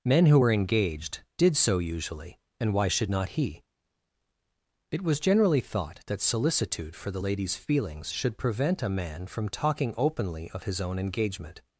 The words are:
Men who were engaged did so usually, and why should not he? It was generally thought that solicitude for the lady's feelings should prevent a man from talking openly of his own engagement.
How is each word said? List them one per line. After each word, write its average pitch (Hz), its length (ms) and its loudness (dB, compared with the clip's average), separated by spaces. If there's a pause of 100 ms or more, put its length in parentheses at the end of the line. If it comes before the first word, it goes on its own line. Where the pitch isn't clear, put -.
Men 151 220 6
who 147 140 10
were 120 140 6
engaged 98 720 0 (120)
did 170 220 4
so 98 200 2
usually, 82 640 -6 (180)
and 107 160 0
why 101 140 2
should 98 240 0
not 95 200 0
he? 101 340 -4 (1300)
It 180 100 -6
was 160 180 0
generally 190 400 4
thought 87 460 -6
that 101 160 -4
solicitude 113 760 -2
for - 140 -8
the 92 120 -6
lady's 98 360 -2
feelings 95 560 -4
should - 240 -4
prevent 131 460 -2
a 104 80 -2
man 90 360 -4
from 107 220 -4
talking 139 480 -2
openly 95 540 -2
of - 140 -10
his 95 180 -4
own 92 160 -4
engagement. 95 640 -4 (180)